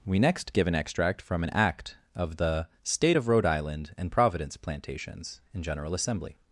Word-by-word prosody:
We 95 -1 +1
next 155 - +3
give 95 -4 +4
an 85 - +2
extract 75 -1 0
from 90 -2 -3
an 85 - -2
act - - +1 0.2
of 85 -2 -4
the" 80 -1 0 0.2
State 160 +2 +4
of 130 -7 +2
Rhode 115 -3 +5
Island 75 0 -1
and 90 -2 -5
Providence 85 -12 +2
Plantations, 70 - -9
in 85 - -7
General 75 +1 -5
Assembly. 90 - -3
85 Hz, 185 wpm, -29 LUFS, 75-100 Hz, 0.2 s, Rhode